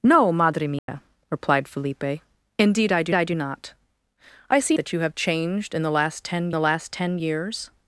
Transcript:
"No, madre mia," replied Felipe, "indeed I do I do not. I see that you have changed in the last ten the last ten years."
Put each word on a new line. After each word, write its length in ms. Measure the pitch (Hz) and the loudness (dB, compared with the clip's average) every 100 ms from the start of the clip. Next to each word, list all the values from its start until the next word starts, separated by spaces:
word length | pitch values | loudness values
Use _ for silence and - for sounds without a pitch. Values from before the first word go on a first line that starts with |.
"No, 280 | 240 330 208 | 6 6 6
madre 340 | 170 165 156 | 4 2 0
mia," 380 | 151 143 - 139 _ _ _ | -4 -6 -8 -14 _ _ _
replied 380 | 147 - 139 139 | -6 0 0 0
Felipe, 560 | - 139 135 143 147 _ _ _ - | -6 -6 -4 -6 -6 _ _ _ 2
"indeed 340 | 208 208 214 | 2 4 2
I 120 | 175 | 2
do 100 | 165 | 2
I 120 | 185 | 0
do 100 | 170 | 0
not. 400 | 165 139 135 - _ _ _ _ _ - - _ | -2 -4 -8 -14 _ _ _ _ _ -20 -20 _
I 80 | 277 | 2
see 180 | - | 2
that 160 | 311 151 | -2 0
you 80 | 170 | -2
have 160 | 160 | -2
changed 580 | - - 160 165 196 208 | -2 -2 -2 -2 -4 -4
in 100 | 160 | -4
the 120 | 160 | 0
last 300 | 151 156 - | 2 0 -4
ten 260 | - 175 175 | -6 -4 -2
the 120 | 165 | 0
last 300 | 156 160 - | 0 0 -4
ten 260 | - 180 180 | -6 -4 -2
years." 540 | 160 156 185 226 - _ | -2 -4 -6 -10 -12 _